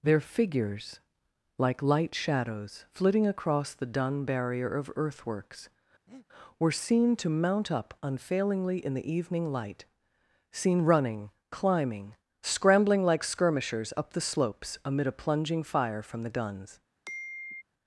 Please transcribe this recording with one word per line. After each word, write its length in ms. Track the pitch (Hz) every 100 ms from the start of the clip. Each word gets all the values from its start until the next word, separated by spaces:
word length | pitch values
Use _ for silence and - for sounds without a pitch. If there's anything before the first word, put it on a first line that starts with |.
Their 160 | 147 156
figures, 800 | - - 220 139 104 101 - - _ _ _ _ _ -
like 240 | 127 127
light 320 | 143 147 165
shadows 720 | - - 139 117 107 104 - -
flitting 380 | - 185 214 208
across 480 | 196 165 147 143
the 100 | -
dun 400 | 127 135 131 143
barrier 500 | 135 131 123 123 127
of 140 | 143 139
earthworks, 760 | - 151 - - 104 - - - _ _ _ _ 254 _ - - _
were 140 | 165
seen 420 | - - 233 240 233
to 120 | 170
mount 400 | 156 175 202 208
up 240 | 139 - -
unfailingly 800 | 143 131 - 185 202 196 185 185
in 100 | -
the 180 | 131 -
evening 400 | 165 170 170 165
light 320 | 131 104 - - _ _ _ _ _ _
seen 320 | - 190 180
running, 500 | 160 160 127 110 104 _ _
climbing, 640 | - 196 175 135 104 101 - _ _
scrambling 600 | - - 190 196 202 202
like 200 | 180 160
skirmishers 680 | - - 175 147 - 113 110 -
up 180 | -
the 60 | 175
slopes 580 | - - 120 - - -
amid 200 | 139 139
a 80 | 135
plunging 520 | - - 151 151 165
fire 380 | 151 151 120 107
from 200 | - 117
the 80 | 117
guns. 480 | 123 107 98 95 - _ _ - 1047 1017 1047 1047 1047 1047 _